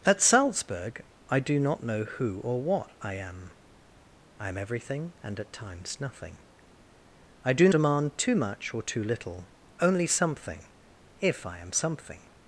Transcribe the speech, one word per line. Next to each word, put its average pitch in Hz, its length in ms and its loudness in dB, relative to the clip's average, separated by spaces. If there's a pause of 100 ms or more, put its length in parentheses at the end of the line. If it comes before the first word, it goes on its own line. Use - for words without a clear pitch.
At 196 160 4
Salzburg 143 840 2 (260)
I 131 100 4
do 143 200 2
not 139 240 0
know 110 220 -2
who 104 340 -4
or 123 220 -4
what 165 300 -2 (100)
I 101 120 -6
am; 92 380 -10 (880)
I 101 100 -4
am 92 80 -4
everything 120 640 -6
and 104 180 -6
at 107 140 -10
times 92 460 -10
nothing. 110 400 -10 (1040)
I 131 80 4
do 170 160 8
demand 147 460 4
too - 180 2
much 110 400 -2
or 113 80 -4
too - 220 -2
little; 92 420 -4 (340)
only 180 260 4
something, 143 600 -2 (520)
if - 260 0
I 87 120 -10
am 87 160 -12
something." 151 480 -4 (260)